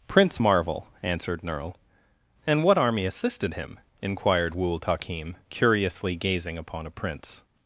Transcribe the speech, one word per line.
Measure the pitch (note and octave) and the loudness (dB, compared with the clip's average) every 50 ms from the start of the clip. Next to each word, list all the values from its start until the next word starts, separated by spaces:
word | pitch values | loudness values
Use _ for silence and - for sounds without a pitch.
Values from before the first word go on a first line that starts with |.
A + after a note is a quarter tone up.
| _ | _
"Prince | - - G3 G3 F3+ - - | 4 6 6 6 6 4 2
Marvel," | A#2 G#2 G2 F2 D#2+ - D2+ - - - _ _ - | 4 4 6 4 4 0 -4 -6 -8 -12 _ _ -4
answered | F2+ F2 E2+ - - F2 D#2+ - | -2 -2 -2 -2 -4 -6 -4 -4
Nerle. | E2+ D#2+ C#2+ D2+ E2+ - _ _ _ _ _ _ _ _ _ _ _ _ _ _ | -6 -6 -6 -6 -8 -12 _ _ _ _ _ _ _ _ _ _ _ _ _ _
"And | D#3 D3+ D3+ D#3+ | 0 0 4 4
what | F#3 G3 | 4 4
army | E3+ C3 A#2+ A#2 G#2+ F#2 | 6 4 2 2 2 0
assisted | F#2+ - - - B3 - - - F2+ - | -2 -2 -2 -2 -2 -2 -2 -2 -4 -4
him?" | - D2+ - E2+ - _ _ _ _ | -6 -10 -10 -12 -20 _ _ _ _
inquired | - G2 G2 - - G#2 F#2 F2 E2+ E2 | -6 -4 -4 0 2 4 4 4 2 0
Wul | E2 F2+ F#2 F2 E2+ E2 | -2 -2 -2 -2 -2 -2
Takim, | - - E2+ D#2+ - - F2+ D#2+ D#2 E2 D#2 - _ _ | -2 -2 -2 -2 -2 -8 -8 -8 -8 -10 -12 -14 _ _
curiously | - - B2+ A#2 A2 G#2 G2 F#2 - - - F#2 F2+ | -2 2 2 4 4 4 2 -2 -2 -2 -4 -4 -4
gazing | E2+ - G2 F#2 F2+ E2 F2 E2 | -2 -2 -2 -2 -2 -4 -6 -8
upon | E2 D#2 - - D#2+ D#2+ | -8 -10 -10 -10 -10 -10
a | E2 | -12
prince. | - - - F2+ D2+ - - - - - _ _ _ _ _ | -10 -6 -6 -6 -6 -8 -12 -14 -16 -18 _ _ _ _ _